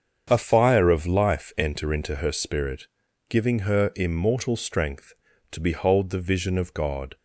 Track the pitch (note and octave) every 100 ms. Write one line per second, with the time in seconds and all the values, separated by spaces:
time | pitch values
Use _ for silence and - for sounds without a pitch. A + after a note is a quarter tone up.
0 | _ _ - B2 - A2+ B2 A#2+ F2 E2
1 | E2+ F#2+ G#2 D#2 - - D#2 D2+ D2+ D2+
2 | D2 C#2+ D#2+ - - D2+ C#2 C2 - _
3 | _ _ _ A2+ A#2 A#2+ G2 G2+ G2+ -
4 | F2+ E2 G2+ B2 B2+ A#2 - - D2+ C#2
5 | _ _ _ _ _ - D#2+ D2+ F#2 G2
6 | F#2+ F#2+ F2 F#2 F#2+ F#2 F2 - D2+ C#2
7 | C2+ -